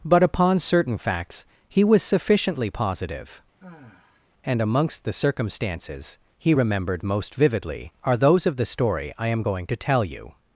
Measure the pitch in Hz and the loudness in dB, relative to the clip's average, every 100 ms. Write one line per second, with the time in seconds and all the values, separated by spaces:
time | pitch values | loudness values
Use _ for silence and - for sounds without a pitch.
0 | 156 175 175 - 180 185 - 175 160 107 | 4 4 4 4 2 2 2 2 2 -4
1 | - 87 87 - - _ _ 196 208 220 | -4 -4 -6 -10 -10 _ _ 2 6 4
2 | - 190 - 208 - 135 110 - 107 92 | 4 -2 2 2 2 -2 -4 -2 -2 -2
3 | 90 69 - - _ _ 185 160 123 - | -6 -8 -12 -20 _ _ -20 -20 -20 -20
4 | _ _ _ _ - 120 107 123 160 - | _ _ _ _ -4 -2 0 0 0 -4
5 | - - 143 - 107 - 107 85 - 69 | -6 -2 -2 0 -6 -4 -6 -6 -8 -10
6 | 69 - _ _ 160 143 113 101 92 90 | -10 -12 _ _ 2 2 2 0 -2 -4
7 | 98 101 - - 147 113 85 71 62 _ | -2 -4 -4 0 0 0 -6 -10 -12 _
8 | 135 120 139 180 180 127 117 - 120 82 | -2 2 4 4 2 -2 -4 0 0 -2
9 | 71 - 113 113 107 92 90 120 - 131 | -6 -6 -2 -2 -2 -4 -6 -6 0 0
10 | 95 69 57 _ _ | -2 -8 -16 _ _